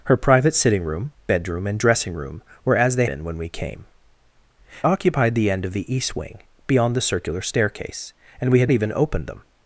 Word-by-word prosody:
Her 130 - +5
private 135 +5 +4
sitting 115 - +4
room, 95 - -6
bedroom 90 +2 -2
and 105 +1 -3
dressing 115 -5 +3
room 70 -5 -10 0.2
were - - +4
as 125 +1 +3
they 125 -1 +3
been 75 -8 -4
when 85 -1 -8
we 85 0 -8
came. - - -10 1.0
Occupied 170 -12 +2
the 110 -3 +2
end 95 0 -3
of 90 - -6
the 100 +5 -5
east 130 -1 -2
wing, - - -10 0.3
beyond 120 -3 +2
the 130 - 0
circular - - -2
staircase, - - -3 0.3
and 125 - 0
we 125 - +7
had 125 +2 +3
even 110 -4 +1
opened 145 - -2
them. - - -13
115 Hz, 200 wpm, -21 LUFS, 90-130 Hz, 1.0 s, we